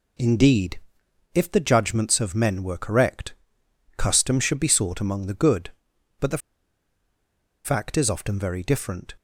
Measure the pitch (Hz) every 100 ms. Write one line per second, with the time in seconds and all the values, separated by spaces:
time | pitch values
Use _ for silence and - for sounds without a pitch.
0 | _ - 120 113 139 117 90 - - _
1 | _ _ _ 175 175 208 139 120 104 113
2 | 107 - 104 110 113 95 95 87 - 110
3 | 120 - - - _ _ _ _ _ -
4 | 101 - - 131 - 139 156 - 95 90
5 | 101 101 98 98 156 98 - _ _ _
6 | _ _ 139 156 - _ _ _ _ _
7 | _ _ _ _ _ _ - 123 - -
8 | 110 87 - 98 98 90 90 139 - 90
9 | - -